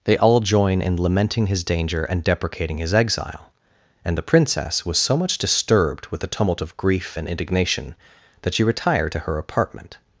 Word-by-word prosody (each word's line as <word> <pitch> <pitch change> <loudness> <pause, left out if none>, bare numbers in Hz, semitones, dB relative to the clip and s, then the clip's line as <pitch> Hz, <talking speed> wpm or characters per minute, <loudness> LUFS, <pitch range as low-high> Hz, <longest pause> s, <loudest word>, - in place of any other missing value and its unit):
They 105 - +4
all 115 +2 +6
join 100 -3 +2
in 90 -1 -1
lamenting 100 +5 +1
his 95 -2 -1
danger 85 -2 -2
and 90 +1 -3
deprecating 80 -1 -2
his 85 +3 -4
exile; 110 -1 0 0.5
and 85 -1 -3
the 80 - -3
Princess 165 -4 +2
was 85 -1 -1
so 125 +9 +4
much 180 +5 0
disturbed - - +2
with - - -8
the - - -4
tumult 90 -5 -1
of 80 +3 -8
grief 95 -2 -1
and 80 - -7
indignation 90 +1 -2 0.5
that - - -2
she 115 - +2
retired 115 +1 +1
to - - -4
her 80 -1 -4
apartment. - - -4
90 Hz, 180 wpm, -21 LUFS, 85-105 Hz, 0.5 s, all